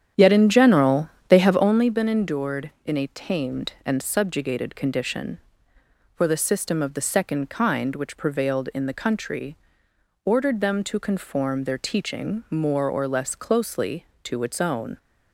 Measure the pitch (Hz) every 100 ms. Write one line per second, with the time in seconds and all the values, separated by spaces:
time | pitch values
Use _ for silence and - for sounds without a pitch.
0 | _ - 190 208 214 247 254 165 135 139
1 | 156 _ _ 185 190 180 202 220 240 220
2 | 220 220 180 147 139 139 151 _ - 147
3 | 139 - - 180 127 131 139 - - 135
4 | - - 202 - 139 123 120 - 139 131
5 | 123 - - - _ _ _ _ _ _
6 | _ _ 170 156 - 202 - 165 139 143
7 | - 196 185 143 139 - 233 131 127 143
8 | 143 - 151 143 135 135 131 135 135 131
9 | 226 220 - 139 131 - _ _ _ _
10 | _ _ - 240 277 226 202 202 202 208
11 | - 196 - 139 135 135 135 131 - 208
12 | - - 131 214 - 156 151 143 139 -
13 | 139 131 135 - - 233 220 - 98 151
14 | _ _ - 123 120 - 175 120 107 -
15 | _ _ _